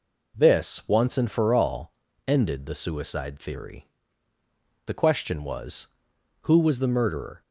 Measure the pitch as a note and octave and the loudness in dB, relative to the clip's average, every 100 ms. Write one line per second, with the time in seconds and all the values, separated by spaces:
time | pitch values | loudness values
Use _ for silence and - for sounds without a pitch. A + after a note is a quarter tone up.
0 | _ _ _ G#2+ D3+ F2+ - - - G#2+ | _ _ _ 4 6 6 0 -8 2 2
1 | B2 - A#2+ - A2 A#2+ E2+ - E2 _ | 4 0 0 0 2 4 2 -2 -10 _
2 | _ _ - C#3+ F#2 C#2 C#2 D#2 F2 D2+ | _ _ -2 0 2 -2 -6 -6 -4 -4
3 | - D#2 C#2+ C#2+ - C2+ G#1 - _ _ | -4 -6 -8 -10 -10 -8 -10 -16 _ _
4 | _ _ _ _ _ _ _ _ - G#2+ | _ _ _ _ _ _ _ _ -10 0
5 | D#3+ D3 - D#2+ C#2+ A#1+ A#1+ - - _ | 0 0 -4 -6 -4 -8 -8 -10 -12 _
6 | _ _ _ _ - E3 D#3+ B2 C3 B2 | _ _ _ _ 2 4 4 0 0 0
7 | A2+ D2+ A1+ - _ | 0 -2 -8 -14 _